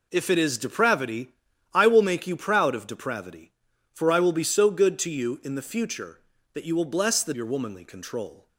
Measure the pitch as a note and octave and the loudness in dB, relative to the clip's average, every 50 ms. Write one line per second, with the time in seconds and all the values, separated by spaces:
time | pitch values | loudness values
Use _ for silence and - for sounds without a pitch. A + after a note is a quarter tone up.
0 | _ _ - F3+ - - F#3 E3+ D#3+ D3+ B2 A2 - A#2+ - - A3+ A#3 G#3+ C#3 | _ _ -4 -2 0 2 2 2 2 0 -2 -4 -6 -6 0 2 2 2 2 2
1 | C3+ A2+ A2+ A2+ B2 - _ _ _ _ _ _ _ _ - F3+ G3+ A3+ A#3 A3 | -2 -6 -6 -8 -8 -10 _ _ _ _ _ _ _ _ 2 4 6 8 8 8
2 | G#3 F#3 F3+ - - F3+ F3 - - - G#3+ G#3 F3 C#3 B2 A2 F#2+ G#2 A2+ - | 6 6 0 -2 -2 -6 -8 -6 -2 0 2 2 2 2 0 -2 -8 -10 -14 -10
3 | - C3+ A#2+ G#2+ F2+ F#2 E2+ D#2+ E2 _ _ _ _ _ _ _ _ _ _ - | -8 -8 -8 -8 -10 -12 -18 -18 -20 _ _ _ _ _ _ _ _ _ _ 0
4 | D#3+ D#3+ E3 F3 F3+ F3+ E3 E3 D#3 - - - G#3 G#3 F#3+ E3 G3 F#3+ E3+ - | 2 4 4 4 4 2 2 0 -2 0 2 4 4 4 4 4 2 2 2 -2
5 | - E3+ D#3 C3+ A#2+ A#2+ A#2 - - C#3 C#3 C#3 C3 - - A3+ A3+ - - - | -6 -6 -4 -2 -2 -4 -4 -6 -8 -8 -8 -8 -8 -6 -4 -4 -4 -4 -6 -10
6 | G2+ E2+ E2 _ _ _ _ _ _ _ _ D3+ D3+ E3 E3 E3+ E3+ - E3 F3 | -12 -14 -16 _ _ _ _ _ _ _ _ -10 -6 -4 -2 -2 -2 -2 -2 -2
7 | G3 A3+ A3+ - - E3 C#3+ A#2+ A#2 A2 C3+ C#3 B2 G#2+ G2 F#2 F2+ - - F#2+ | 0 0 0 -2 -2 -4 -6 -6 -4 -4 -4 -4 -4 -8 -10 -14 -18 -18 -18 -16
8 | E2+ - - A#2+ G#2 E2 C#2+ - _ _ _ | -14 -8 -8 -8 -8 -8 -12 -20 _ _ _